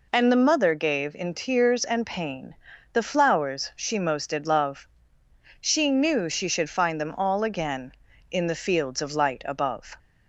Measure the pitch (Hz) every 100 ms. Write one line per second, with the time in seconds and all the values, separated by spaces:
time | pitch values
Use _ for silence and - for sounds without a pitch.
0 | _ 240 247 254 262 320 185 156 156 143
1 | 143 - 175 175 - 247 240 240 - 233
2 | 226 - 156 131 135 - - - _ 233
3 | 214 294 269 185 139 135 - - - 220
4 | 170 151 - 151 151 156 143 139 - _
5 | _ _ _ _ - - - 311 294 269
6 | 311 277 165 - 180 - 151 - 170 160
7 | 151 - 190 196 220 196 156 135 127 -
8 | _ - _ 185 170 160 - 175 135 131
9 | 143 151 143 123 - 180 139 110 - -
10 | _ _